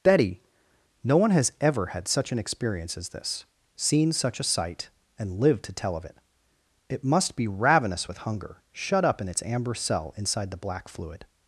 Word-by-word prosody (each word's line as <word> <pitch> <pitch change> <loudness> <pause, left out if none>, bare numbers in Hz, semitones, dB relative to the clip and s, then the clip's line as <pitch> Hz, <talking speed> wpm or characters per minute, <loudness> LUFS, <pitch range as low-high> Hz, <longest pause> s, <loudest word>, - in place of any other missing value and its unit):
"Betty, 125 - +5 0.6
no 135 +5 +4
one 210 +7 +7
has 160 - +5
ever 140 -11 +3
had 90 +1 -8
such 135 +2 +1
an 120 - -1
experience 95 -6 -4
as 90 -1 -8
this, - - -5 0.3
seen 155 +2 +3
such 135 -8 0
a - - -2
sight, 85 0 -1 0.3
and 100 -3 -6
lived 150 +3 +4
to 100 - -11
tell 95 -2 -4
of 80 - -8
it. - - -17 0.7
It - - -6
must 185 +8 +3
be 120 -3 -1
ravenous 100 - +3
with 90 +2 -12
hunger, 105 -5 -8
shut 190 -2 +1
up - - +2
in 100 - -5
its 90 - -1
amber 120 +1 -3
cell 90 -8 -2
inside 100 -1 -2
the - - -8
black 95 -2 -8
fluid. - - -13
110 Hz, 195 wpm, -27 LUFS, 95-145 Hz, 0.7 s, one